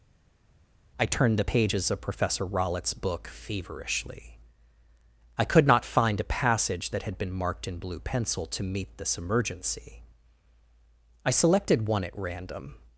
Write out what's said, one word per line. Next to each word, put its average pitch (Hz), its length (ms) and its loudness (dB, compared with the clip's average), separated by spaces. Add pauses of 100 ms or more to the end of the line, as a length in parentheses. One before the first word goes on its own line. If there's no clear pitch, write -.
(1000)
I 120 60 4
turned 113 320 4
the 101 80 2
pages 107 460 2
of 104 120 -2
Professor - 440 -2
Rollitt's 92 480 -2
book 90 340 -4
feverishly. - 1080 -8 (1000)
I 110 60 4
could 156 200 8
not 131 180 6
find 110 360 2
a - 100 -4
passage 110 600 0
that 104 120 -4
had 95 140 -6
been 92 140 -4
marked 90 360 -4
in 87 120 -8
blue 87 200 -6
pencil - 480 -2
to - 160 -6
meet 95 360 -4
this - 180 -4
emergency. - 880 -2 (1200)
I 131 60 2
selected 165 560 4
one 104 160 2
at 87 140 -8
random. 87 580 -8 (220)